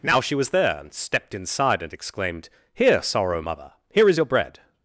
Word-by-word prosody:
Now 130 - +4
she 145 - -2
was 135 -2 -1
there 185 - +2
and 75 +1 -20
stepped - - -3
inside 95 -4 0
and - - -10
exclaimed: 85 -4 -7 0.2
"Here, - - +4
Sorrow 85 -3 -1
mother, 80 0 -9 0.2
here 215 +1 +6
is 175 -4 +5
your 160 - +3
bread!" - - -1
100 Hz, 200 wpm, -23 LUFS, -, 0.2 s, here